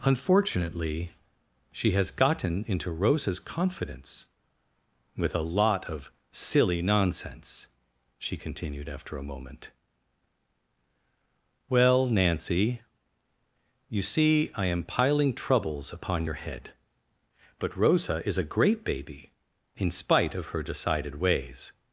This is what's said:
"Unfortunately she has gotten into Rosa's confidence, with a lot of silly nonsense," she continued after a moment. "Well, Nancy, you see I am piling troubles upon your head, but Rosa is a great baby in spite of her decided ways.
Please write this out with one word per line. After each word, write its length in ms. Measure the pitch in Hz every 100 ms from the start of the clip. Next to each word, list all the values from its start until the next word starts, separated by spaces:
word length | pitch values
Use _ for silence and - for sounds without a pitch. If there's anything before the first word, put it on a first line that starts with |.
"Unfortunately 1080 | 135 131 - 185 196 92 87 82 82 80 85 _ _ _ _ _ _
she 200 | - 113
has 200 | 95 95
gotten 540 | - 135 170 87 87 104
into 240 | 90 90
Rosa's 480 | 80 101 151 - 87
confidence, 880 | - - 185 - 80 65 - - - _ _ _ _ _ _ _ _
with 200 | - 85
a 120 | - 80
lot 420 | 92 110 95 -
of 220 | 78 - _ _
silly 500 | - - 147 110 87
nonsense," 880 | 90 104 95 80 - 65 - - - _ _ _ _ _
she 180 | -
continued 540 | 80 - 69 76 71 71
after 260 | 71 -
a 80 | 71
moment. 460 | 71 67 67 69 - _ _ _ _ _ _ _ _ _ _ _ _ _ _ _ _ _ _ _ _
"Well, 380 | 127 127 127 127
Nancy, 760 | 107 90 80 - 87 110 123 _ _ _ _ _ _ _ _ _ _ _
you 120 | 107
see 480 | 95 - 156 156 147
I 100 | -
am 200 | 92 87
piling 500 | 85 - 131 147 143
troubles 580 | 120 - 127 85 73 73
upon 320 | 85 - 85
your 120 | 80
head, 380 | 76 78 64 - _ _ _ _ _ _ _ _ _
but 180 | 90 92
Rosa 460 | 113 175 - 80 101
is 120 | 90
a 160 | 78
great 300 | 104 156 220
baby 480 | - 67 69 71 - _ _ _ _ -
in 140 | 92
spite 460 | - - 156 85 92
of 120 | 82
her 140 | 82
decided 540 | 76 76 - 78 71 71
ways. 560 | 90 76 65 64 - _ _